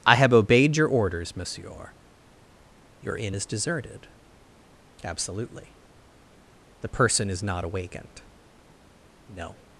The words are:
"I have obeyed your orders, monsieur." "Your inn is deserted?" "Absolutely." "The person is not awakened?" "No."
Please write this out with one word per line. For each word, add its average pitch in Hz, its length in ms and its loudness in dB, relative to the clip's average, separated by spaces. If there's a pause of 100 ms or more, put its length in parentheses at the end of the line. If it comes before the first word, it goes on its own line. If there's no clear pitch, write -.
"I 120 100 10
have 127 180 6
obeyed 123 440 6
your 156 100 2
orders, 92 480 -2
monsieur." - 580 -14 (1040)
"Your 104 180 -8
inn 98 200 -6
is 98 120 -6
deserted?" - 600 -6 (960)
"Absolutely." 101 720 -10 (1040)
"The 107 60 -10
person 113 420 0
is 90 120 -6
not 90 240 -4
awakened?" 87 580 -10 (1040)
"No." 90 280 -14 (240)